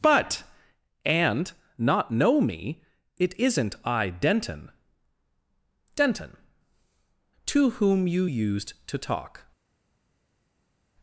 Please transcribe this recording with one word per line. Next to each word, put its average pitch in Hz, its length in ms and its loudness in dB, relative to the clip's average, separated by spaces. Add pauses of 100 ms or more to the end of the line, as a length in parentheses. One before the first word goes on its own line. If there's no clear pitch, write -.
"But - 420 2 (640)
and... 156 460 0 (260)
Not 117 340 0
know 190 300 4
me! 98 420 -4 (340)
It 180 220 0
isn't 208 440 0
I 113 260 0
Denton. 90 640 -2 (1200)
Denton! 254 420 -2 (1080)
To 285 240 2
whom 196 360 2
you 180 180 0
used 107 500 -2 (140)
to 139 100 -6
talk. - 480 -8 (1600)